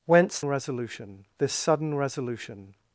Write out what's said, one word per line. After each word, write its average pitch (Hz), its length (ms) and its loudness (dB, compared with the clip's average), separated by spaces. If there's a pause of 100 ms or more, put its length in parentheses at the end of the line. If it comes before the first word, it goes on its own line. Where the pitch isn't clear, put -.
Whence, 170 400 6
resolution, 120 800 -6 (120)
this 139 140 0
sudden 156 420 0
resolution? 120 800 -6 (180)